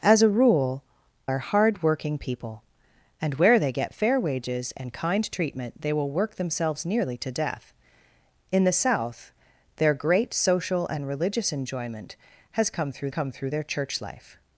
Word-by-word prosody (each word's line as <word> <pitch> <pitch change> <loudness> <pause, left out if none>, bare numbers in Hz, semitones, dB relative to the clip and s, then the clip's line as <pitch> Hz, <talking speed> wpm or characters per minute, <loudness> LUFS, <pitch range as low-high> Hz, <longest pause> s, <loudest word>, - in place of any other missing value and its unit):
As 220 +2 +8
a 220 - +8
rule, 150 - +4 0.4
are 135 0 -1
hard 205 +7 +3
working 155 -2 0
people, 115 -4 -8 0.5
and 150 -3 -3
where 215 +8 +8
they 135 -9 0
get 135 +2 -3
fair 255 +5 +2
wages 125 - -3
and 125 -2 -9
kind 200 +9 -1
treatment 130 -8 -5
they 150 - -2
will 145 -2 -1
work 205 +8 -2
themselves 160 -3 -2
nearly 180 - -1
to 130 - -6
death. 155 +4 -4 0.8
In 190 0 +4
the 185 - +4
South, 175 - 0 0.4
their 155 -1 +4
great 175 - +1
social 180 -1 +2
and 145 -3 -5
religious 180 - -1
enjoyment 125 - -7 0.4
has 220 -1 +2
come 150 -5 -4
through 140 +2 -6
come 140 -1 -4
through 135 +2 -6
their 150 +2 -3
church 145 -2 -3
life. - - -13
150 Hz, 165 wpm, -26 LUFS, 135-190 Hz, 0.8 s, As